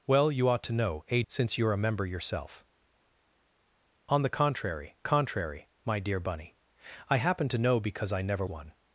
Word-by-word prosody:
"Well, 140 +3 +6
you 125 -3 +2
ought 125 -1 +3
to 115 - -2
know, 100 -10 -1
A 120 0 +3
Since 125 -4 +2
you're 110 -2 +3
a 100 - 0
member 105 -2 0
yourself." 90 -2 -3 1.4
"On 145 0 +4
the 135 - +1
contrary 120 - -1
contrary, 110 - -1 0.2
my 110 -2 -1
dear 100 -1 -2
Bunny, 85 -2 -7 0.5
I 135 - +4
happen 175 -1 +1
to 120 -2 0
know 125 +1 +4
because 105 -1 -3
I 95 -2 -1
never 100 0 -1
one!" 80 -4 -11
110 Hz, 175 wpm, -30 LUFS, 95-130 Hz, 1.4 s, Well